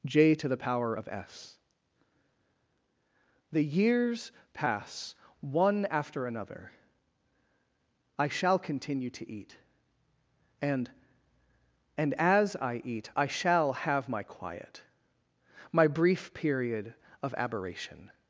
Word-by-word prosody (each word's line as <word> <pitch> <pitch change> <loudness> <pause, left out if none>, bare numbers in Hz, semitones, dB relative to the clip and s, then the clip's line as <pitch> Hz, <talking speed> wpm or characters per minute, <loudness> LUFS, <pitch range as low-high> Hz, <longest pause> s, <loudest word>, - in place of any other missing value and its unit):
J 155 +3 +7
to 155 -1 -4
the 130 -2 0
power 120 -2 -1
of - - -7
s - - -12 1.9
the 155 -2 +3
years 230 +7 +2 0.2
pass, - - -4 0.2
one 195 +8 +2
after 150 -3 -3
another, 115 -5 -9 1.5
I 145 - +3
shall 185 +5 +3
continue 140 -6 -4
to - - -12
eat. 105 -3 -14 1.0
And 140 -4 -1 1.1
And 150 -1 +1
as 195 +4 +5
I 120 -7 -4
eat 115 -3 -7
I 145 - +3
shall 165 -1 +3
have 140 -1 -1
my - - -3
quiet, - - -13 0.9
my 165 -1 +7
brief 175 +5 +2
period 120 - -2 0.3
of 140 - -4
aberration. 95 -7 -6
145 Hz, 105 wpm, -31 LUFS, 125-175 Hz, 1.9 s, J